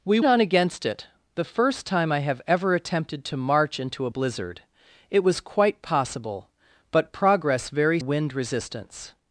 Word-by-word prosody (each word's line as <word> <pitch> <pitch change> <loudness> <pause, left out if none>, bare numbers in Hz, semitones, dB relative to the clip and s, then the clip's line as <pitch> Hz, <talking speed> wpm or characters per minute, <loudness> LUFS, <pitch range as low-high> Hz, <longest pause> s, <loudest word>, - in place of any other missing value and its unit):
We 210 +3 +3
on 250 -3 +6
against 180 -5 +2
it, - - -4 0.3
the 170 - -1
first 250 +8 0
time 170 -4 0
I 145 - +2
have 140 -3 -3
ever 180 +2 +3
attempted 160 -4 -3
to 145 - -5
march 140 +1 +1
into 130 0 -5
a - - -2
blizzard; 115 -8 -5 0.5
it 200 - +4
was 185 -2 +2
quite 205 0 +1
possible, 115 - -4 0.4
but 160 0 +2
progress 160 -11 +2
very 150 +3 +2
wind 145 -1 -2
resistance. 130 -4 -7
155 Hz, 160 wpm, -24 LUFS, 135-185 Hz, 0.5 s, on